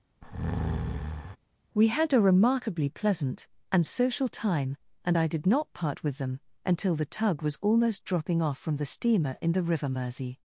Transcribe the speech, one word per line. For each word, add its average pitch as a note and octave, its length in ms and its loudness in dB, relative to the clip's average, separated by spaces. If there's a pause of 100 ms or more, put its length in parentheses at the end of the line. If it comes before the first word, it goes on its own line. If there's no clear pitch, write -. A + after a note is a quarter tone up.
(1700)
We A3 140 4
had D4+ 240 0
a B3+ 80 6
remarkably G3 720 2
pleasant E3+ 580 -2 (240)
and F3 140 4
social B3+ 420 0
time, C#3+ 480 -2 (300)
and E3+ 120 2
I E3 120 2
did D3+ 180 -2
not A#3+ 300 2
part - 280 -2
with C#3+ 140 -2
them C3 220 -4 (260)
until F3+ 300 0
the D3+ 100 -2
tug E3 380 -2
was D3+ 180 -2
almost A3+ 440 0
dropping E3 360 0
off D3 160 0
from D3+ 200 -4
the C#3+ 100 -2
steamer F3+ 520 0
in E3 140 0
the F3+ 100 0
river D#3+ 260 0
Mersey. B2+ 500 -4 (180)